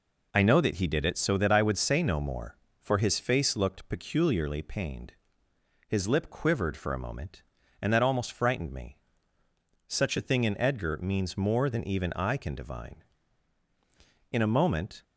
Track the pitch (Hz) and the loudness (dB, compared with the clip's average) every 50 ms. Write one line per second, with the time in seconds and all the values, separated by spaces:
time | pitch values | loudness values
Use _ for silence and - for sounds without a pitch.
0 | _ _ _ _ _ _ - 101 98 104 127 175 151 - - 85 92 80 78 76 | _ _ _ _ _ _ 2 4 6 8 8 6 6 2 0 0 0 2 2 2
1 | 71 87 - - - - 98 95 101 101 107 104 107 107 104 - - - 139 165 | 2 0 -2 0 0 0 2 2 4 4 4 4 4 4 0 0 0 0 0 0
2 | 175 120 82 73 73 71 64 60 57 55 - _ _ _ _ _ _ - 104 101 | 2 0 0 0 -2 -4 -4 -6 -8 -12 -16 _ _ _ _ _ _ 0 0 2
3 | 110 101 - - - - 123 139 139 - - 113 98 92 - - - _ - 90 | 2 2 0 -2 0 0 0 2 2 0 0 0 0 0 -2 -6 -10 _ -10 -10
4 | - - - 143 170 170 120 85 78 71 73 76 76 - - 110 92 76 65 60 | -8 -4 0 2 2 2 2 0 0 -2 -4 -6 -6 -6 -8 -6 -6 -6 -8 -10
5 | 58 50 - _ _ _ _ _ _ _ _ _ _ _ _ _ _ _ - 104 | -12 -14 -18 _ _ _ _ _ _ _ _ _ _ _ _ _ _ _ -2 -2
6 | 90 101 127 165 170 - - - - 156 165 123 92 78 69 - - - 67 64 | 0 2 0 0 0 -4 -16 -2 0 0 0 2 -2 -4 -4 -6 -6 -6 -6 -6
7 | 62 60 57 60 69 - - - _ _ _ _ _ _ _ _ - 101 110 117 | -6 -8 -8 -8 -10 -10 -12 -20 _ _ _ _ _ _ _ _ -2 2 2 4
8 | 120 131 135 127 117 - - - 120 120 127 113 85 73 67 65 62 64 - _ | 2 2 0 -2 -4 -6 -6 -2 0 0 0 -2 -6 -8 -8 -10 -12 -12 -16 _
9 | _ _ _ _ _ _ _ _ _ _ _ _ _ _ _ _ _ _ - - | _ _ _ _ _ _ _ _ _ _ _ _ _ _ _ _ _ _ -2 -2
10 | 139 - - - - - 135 123 120 110 101 - 120 135 143 110 90 80 78 - | -2 0 0 -6 0 0 0 2 2 0 0 0 0 -2 0 -2 -4 -4 -4 -2
11 | 90 95 98 98 95 85 - - 95 104 113 120 135 143 110 117 - - 98 95 | -2 -2 0 0 0 -2 -2 -2 0 0 2 0 0 0 -2 -4 -4 -2 -2 0
12 | 90 85 - - 90 104 131 139 - 80 69 64 62 53 62 58 57 - - - | 0 -2 -2 -2 -2 -2 -2 -4 -4 -6 -6 -6 -8 -10 -10 -10 -10 -14 -16 -20
13 | _ _ _ _ _ _ _ _ _ _ _ _ _ _ _ _ _ _ _ _ | _ _ _ _ _ _ _ _ _ _ _ _ _ _ _ _ _ _ _ _
14 | - _ _ _ _ _ - 120 110 107 113 131 170 - 95 78 78 - - - | -20 _ _ _ _ _ 0 0 2 4 4 4 2 2 2 0 -2 -6 -10 -20
15 | _ _ _ | _ _ _